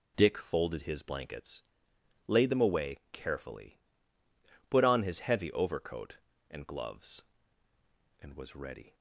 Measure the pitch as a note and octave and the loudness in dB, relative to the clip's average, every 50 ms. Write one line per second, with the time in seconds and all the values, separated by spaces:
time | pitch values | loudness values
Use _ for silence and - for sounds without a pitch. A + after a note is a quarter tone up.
0 | _ _ _ - G2+ G#2 - - - - - E2 E2+ E2+ D#2+ D#2+ - - D2+ D2 | _ _ _ 6 6 6 6 0 -8 -2 0 0 2 0 -2 -6 -6 -6 -8 -6
1 | - - D2 C#2 B1+ - - A#1+ - - - - _ _ _ _ _ _ _ _ | -6 -8 -8 -8 -8 -10 -12 -12 -10 -10 -12 -12 _ _ _ _ _ _ _ _
2 | _ _ _ _ _ - G#2 A2+ C3 B2+ C3 B2+ A#2+ G2+ F2 D#2 D2 C#2 C#2 - | _ _ _ _ _ 2 4 4 4 4 2 2 2 2 2 0 -2 -4 -8 -12
3 | _ _ - - - E2+ D2 C2 - B1 A#1 G#1 G#1+ G#1+ _ _ _ _ _ _ | _ _ -20 -8 -4 -4 -4 -4 -6 -12 -14 -14 -16 -20 _ _ _ _ _ _
4 | _ _ _ _ _ _ _ _ _ _ - _ _ _ - C3 B2+ B2+ B2 A#2 | _ _ _ _ _ _ _ _ _ _ -20 _ _ _ 4 6 6 8 6 4
5 | G2+ F#2+ F2 - - - A#2+ G2 F2+ D#2 - - F2+ F2 D#2+ C2+ _ - - A#1+ | 2 0 -4 -4 0 0 0 2 0 -4 0 0 0 0 0 -6 _ -8 -10 -10
6 | G#1+ - - _ _ _ _ _ _ _ - D2 C#2+ - D#2 C2+ A#1+ A1 G1+ G#1+ | -10 -12 -16 _ _ _ _ _ _ _ -12 -12 -10 -8 -8 -6 -6 -8 -10 -12
7 | - - - - _ _ _ _ _ _ _ _ _ _ _ _ _ _ _ _ | -14 -14 -14 -14 _ _ _ _ _ _ _ _ _ _ _ _ _ _ _ _
8 | _ _ _ _ - D2 C2+ C#2+ C2+ - - C2+ C#2 C2+ B1+ - - - _ _ | _ _ _ _ -18 -14 -12 -12 -14 -12 -12 -12 -10 -10 -12 -12 -16 -20 _ _